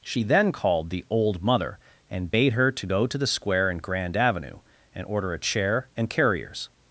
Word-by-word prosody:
She 120 - -3
then 195 - +4
called 80 - -1
the" 90 0 -6
old 105 -5 0
mother," 125 +3 0 0.3
and 90 -2 -7
bade 130 +4 +4
her 130 +3 +4
to 125 -7 -7
go 95 +5 +1
to 140 - -5
the 140 -1 -1
square 95 -4 +1
in 85 - -5
Grand 95 -1 -4
Avenue, - - 0 0.4
and - - -9
order 100 -3 -3
a 85 - -6
chair 110 +4 0
and 115 -1 -2
carriers. - - 0
105 Hz, 200 wpm, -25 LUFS, 95-125 Hz, 0.4 s, then